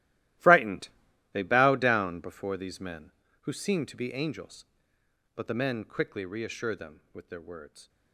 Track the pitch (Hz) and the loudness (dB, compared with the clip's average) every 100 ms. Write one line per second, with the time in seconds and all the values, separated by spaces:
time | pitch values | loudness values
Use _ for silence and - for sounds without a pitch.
0 | _ _ _ _ 180 170 110 87 - _ | _ _ _ _ 8 8 6 -8 -10 _
1 | _ _ _ 101 - 123 139 131 123 110 | _ _ _ -6 2 6 6 6 4 2
2 | 92 85 90 - 98 95 92 85 95 82 | 0 -6 -10 -8 -6 -6 -8 -8 -10 -10
3 | 78 _ _ _ - 135 - 190 127 113 | -16 _ _ _ -10 -6 -2 -2 -2 -6
4 | 123 123 156 95 - - - _ _ _ | -8 -4 -6 -6 -14 -20 -20 _ _ _
5 | _ _ _ - 110 113 135 120 101 - | _ _ _ -12 -6 -2 -2 -4 -6 -6
6 | 151 104 92 107 113 - 117 95 80 76 | -6 -6 -6 -6 -8 -6 -6 -6 -10 -18
7 | _ 95 - 87 82 85 73 - - _ | _ -20 -14 -14 -12 -16 -16 -20 -20 _
8 | _ | _